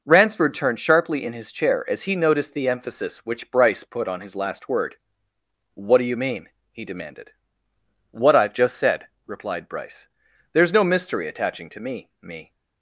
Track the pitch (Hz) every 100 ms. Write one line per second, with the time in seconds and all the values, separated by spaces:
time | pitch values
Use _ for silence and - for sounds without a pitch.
0 | - 170 214 - 151 - 135 113 - 165
1 | 170 147 117 117 107 - 151 92 - -
2 | 196 190 160 147 143 147 127 123 123 -
3 | 95 - 113 117 - 127 120 95 - 120
4 | 98 92 101 95 98 92 - 120 78 -
5 | _ _ _ _ _ _ _ - 101 123
6 | 123 117 135 107 80 _ _ - 101 90
7 | 78 69 - _ _ _ _ _ _ _
8 | _ 110 135 139 104 - 123 - 131 80
9 | - _ - 101 104 87 82 78 - -
10 | - _ _ _ _ 156 170 208 185 180
11 | - 107 78 - 98 - 82 - 120 117
12 | _ _ 90 82 76 _ _ _